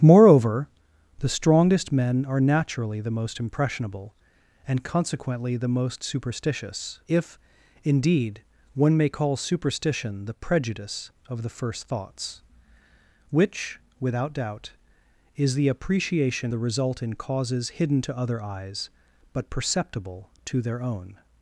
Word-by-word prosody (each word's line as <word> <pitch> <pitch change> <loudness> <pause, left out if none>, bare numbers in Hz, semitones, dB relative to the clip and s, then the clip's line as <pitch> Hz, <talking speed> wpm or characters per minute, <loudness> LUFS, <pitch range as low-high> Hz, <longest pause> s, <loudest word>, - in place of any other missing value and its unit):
Moreover, 145 - +11 0.5
the 135 - -1
strongest 165 +5 +5
men 130 -1 +2
are 135 0 +1
naturally 135 -7 +1
the 115 +1 -4
most 115 +1 -4
impressionable, 110 -5 -4 0.5
and 130 -1 -1
consequently 125 -8 -2
the 125 +1 -3
most 125 0 -1
superstitious, 135 +1 -5
if, 170 0 0 0.5
indeed, 140 -7 +2 0.3
one 150 +3 +5
may 150 -2 +4
call 145 -1 -1
superstition 135 - -2
the 115 - -7
prejudice 115 - -3 0.2
of 120 -2 -7
the 120 - -6
first 120 -3 -7
thoughts, - - -7 0.9
which, - - +1 0.2
without 130 +3 -2
doubt, 110 -7 -7 0.6
is 140 -3 +2
the 140 +1 +2
appreciation 140 -4 0
the 120 -1 -3
result 125 +2 -1
in 115 -2 -4
causes 125 0 -3
hidden 145 -6 +1
to 130 0 -7
other 120 -3 -3
eyes 100 -1 -8 0.4
but - - -6
perceptible 95 0 -3
to 130 - -2
their 120 +1 -4
own. 100 -5 -6
125 Hz, 125 wpm, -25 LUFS, 115-145 Hz, 0.9 s, Moreover